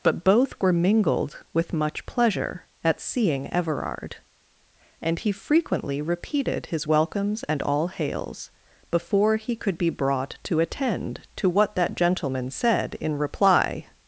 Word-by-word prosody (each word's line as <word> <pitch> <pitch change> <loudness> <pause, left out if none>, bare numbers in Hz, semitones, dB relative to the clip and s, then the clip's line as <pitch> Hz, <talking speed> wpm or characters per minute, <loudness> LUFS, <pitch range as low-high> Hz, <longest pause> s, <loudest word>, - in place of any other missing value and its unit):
But - - +2
both 220 +9 +4
were 185 -2 +4
mingled 180 -3 +2
with 165 +2 0
much 155 -2 -2
pleasure 225 -6 0 0.2
at 165 -2 +2
seeing 160 - -1
Everard, 165 -4 -3 0.8
and 165 +1 -1
he 215 - 0
frequently 200 - 0
repeated 175 - -2
his 160 -3 -3
welcomes 200 +8 +1
and 150 -2 -1
all 145 +4 +1
hails 160 -6 -5 0.4
before 200 +6 +3
he 225 +2 -4
could 195 -6 -2
be 170 -1 +1
brought 135 -1 -2
to 160 -2 +1
attend 225 - -2
to 185 - +2
what 205 +3 +3
that 180 -1 0
gentleman 140 -8 0
said 230 - +1
in 155 -2 -1
reply. 180 +6 +2
175 Hz, 140 wpm, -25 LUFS, 155-205 Hz, 0.8 s, both